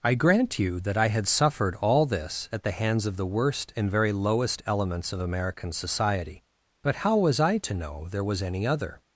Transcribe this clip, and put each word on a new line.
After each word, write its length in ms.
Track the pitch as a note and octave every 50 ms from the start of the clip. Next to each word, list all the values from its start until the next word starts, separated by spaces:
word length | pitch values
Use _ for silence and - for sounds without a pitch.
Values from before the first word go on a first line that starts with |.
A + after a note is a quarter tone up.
| -
I 120 | A#2+ B2+
grant 420 | A#2+ C#3+ E3+ F#3+ A3+ B3+ A#3 -
you 220 | - G2+ F2+ F2+ F2+
that 180 | F#2 G2+ F#2+
I 120 | G#2+ A2 A2
had 180 | G#2+ A2+ G2+
suffered 480 | - - - D3 D3+ - - G#2+ F#2 F2
all 320 | - - G#2 B2 D3 D#3
this 420 | C3+ A2 E2+ D#2 E2 - - - -
at 120 | - A2 -
the 80 | G#2+
hands 340 | F#2 - A2 A2 A2+ A2 G2+
of 120 | G#2 F#2+
the 80 | F#2 F#2+
worst 460 | F2+ G2 A2 B2+ C#3+ C3+ - - - -
and 160 | A#2 G#2 G2
very 200 | F#2+ G#2+ A2 G#2+
lowest 520 | G2+ G2 G2 G#2 A2 A#2 B2+ A2+ - - -
elements 480 | - G#2 G2+ G2+ F#2 F2 F2 F2 - G2+
of 60 | F#2
American 520 | F2+ F2 F2+ F#2 F2+ F#2 - - - F2
society, 720 | D#2+ - - - - - A2+ G#2 G2+ F#2 E2 - F#2 - _ _ _ _ _ _ _ _
but 140 | - C#3+ C3+
how 200 | - - G3+ A3
was 220 | G#3+ F#3+ D#3+ C3 -
I 200 | D3+ E3+ G#3+ A3
to 160 | - - G#2
know 320 | F2+ E2 D2+ D2 D2+ D#2+ F2
there 140 | F#2+ G2+ G2
was 180 | G2+ G#2 F#2
any 240 | F#2+ F2+ F#2 F#2 G#2
other? 360 | B2 D3+ D3+ G#2 - - - _ _ _